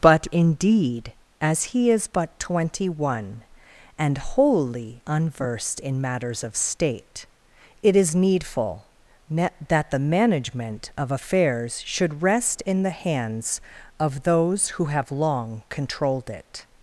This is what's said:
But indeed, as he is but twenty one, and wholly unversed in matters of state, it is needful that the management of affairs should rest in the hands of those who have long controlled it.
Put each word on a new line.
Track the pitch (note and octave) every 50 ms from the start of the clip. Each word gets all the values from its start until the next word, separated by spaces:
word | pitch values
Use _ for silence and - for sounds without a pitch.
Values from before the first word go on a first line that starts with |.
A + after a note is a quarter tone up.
But | - D#3+ D#3 D#3+ - -
indeed, | - E3+ E3+ E3 D#3 - F3 G3+ A3 A3 E3 B2 A#2+ A#2 - - - - _ _ _ _
as | D#3 D#3 D#3+ D#3 -
he | - - B3 A#3+ A#3+
is | A3+ G#3+ -
but | - - F#3 E3 - - _
twenty | - - F3 E3+ E3 D#3+ - - G3 F#3
one, | E3 D3+ D3 C#3 B2 A2+ G#2 F#2+ F#2+ A2+ - _ - - - - - - - - - -
and | D#3 D3 C#3
wholly | C3+ - - - B3+ C#4 D4 B3+ F3+ C#3 B2 A#2 A#2+ A#2 A2 G#2+ - _
unversed | - D3+ D#3 D#3+ D#3+ - - C3+ B2 A#2+ G#2+ - - -
in | - - C#3 C3+ C3
matters | C3+ B2+ B2+ B2 B2 A#2+ A#2 - -
of | A2+ -
state, | - - - - _ E3+ D3 A#2 - - _ _ - - _ _ _ _ _ _ _ - - _ _
it | - G#3+ F#3
is | G3+ F#3+ D#3+ D#3
needful | F3+ F#3 F#3+ F#3 F3+ D#3 - - C3+ A2 G2+ D#2+ - - _ _ _ _ _ _ _ _ -
that | D#3 E3 F3 - - - D3+ - E3+ D3+ D3+ -
the | - C3+
management | C#3 D3 E3 F#3 A3+ A#3+ F#3+ C#3 A#2+ - - B2 A#2 A2+ G#2+ G#2+ - - -
of | - C#3+ B2
affairs | C#3 C3 - - - F#3+ F3 C#3+ A#2+ A#2 A#2 A#2 - - -
should | - - - F#3 E3 D3 D3
rest | E3+ F#3+ G#3 A#3+ - - - -
in | - G3 F#3+ F#3+
the | F#3+ F#3+
hands | D#3+ - - F3+ D#3 C3 A#2 A2 A2 A2+ A2+ - - - - - - - - - _ -
of | D#3 D3+ C3+ C#3
those | - F3+ E3+ E3 E3 F3 F#3+ G3+ - -
who | - - F3
have | C#3+ D3 D3 B2+ -
long | C#3 C#3 D#3 D#3 C#3+ B2+ A2+ A2+ A2 A2 - _
controlled | - - C#3 - - - D3+ C3+ C3+ C3 A#2+ -
it. | G#2+ E2 - _ - - - _ _ _